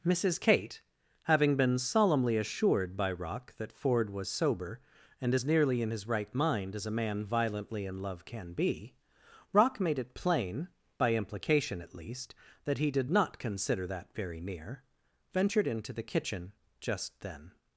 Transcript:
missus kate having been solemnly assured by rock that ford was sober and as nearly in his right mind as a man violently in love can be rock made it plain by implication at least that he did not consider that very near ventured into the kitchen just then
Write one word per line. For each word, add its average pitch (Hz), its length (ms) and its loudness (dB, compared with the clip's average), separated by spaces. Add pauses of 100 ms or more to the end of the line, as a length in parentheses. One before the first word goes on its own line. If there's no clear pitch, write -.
missus 175 360 2
kate 113 420 2 (440)
having 147 300 6
been 127 220 4
solemnly 135 580 4
assured 107 640 2
by 98 140 0
rock 90 460 -6
that 107 160 -8
ford 120 360 2
was 98 200 -6
sober 110 500 -2 (400)
and 123 160 2
as 123 120 0
nearly 139 380 2
in 110 80 0
his 107 160 -6
right 107 260 -2
mind 110 440 -2
as 101 100 -6
a 107 40 -4
man 107 340 -2
violently 104 600 -2
in 95 160 -6
love 95 240 -8
can 92 280 -10
be 110 420 -2 (560)
rock 226 300 4
made 156 180 2
it 123 160 -8
plain 139 540 -2 (300)
by 117 160 4
implication 107 680 0
at 85 160 -14
least 92 360 -10 (300)
that 139 160 -2
he 147 140 0
did 131 180 0
not 185 300 0
consider 98 480 -2
that 90 260 -8
very 87 260 -6
near 90 440 -8 (500)
ventured 196 320 2
into 113 260 -4
the 110 120 -6
kitchen 98 480 -4 (280)
just - 420 -6
then 82 320 -12 (220)